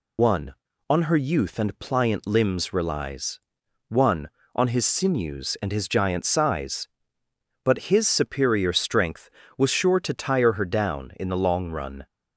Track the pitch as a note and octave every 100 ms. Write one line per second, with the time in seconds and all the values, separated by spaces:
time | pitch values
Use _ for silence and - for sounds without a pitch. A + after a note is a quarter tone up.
0 | _ - A#2 F2+ C2+ - _ _ _ D#3+
1 | D#3 E3 C3+ E3 F#2 - G#2+ - - B2+
2 | A#2 G#2 - A2 G#2+ F#2 - F#2 E2+ D2
3 | C#2+ C2+ - - _ _ _ _ _ A2+
4 | C3 E2 C#2+ _ _ - B2 A#2+ - -
5 | F#3+ D3+ D#2+ C#2 C2 - G2+ G#2 G2 A2+
6 | G2 F2+ - - D3+ E2+ C#2 - - _
7 | _ _ _ _ _ _ - B2 - G3+
8 | G#3+ - C3+ - C3 G#2+ F2+ F2 - A2+
9 | E2+ D#2 - _ - - C3+ - F#3 F#3
10 | - C3 - C3 A#2+ G#2 F#2 G#2+ G2+ C#2+
11 | C2+ - F#2+ F#2 F#2 F2+ F2 D#2 C2+ C#2
12 | - _ _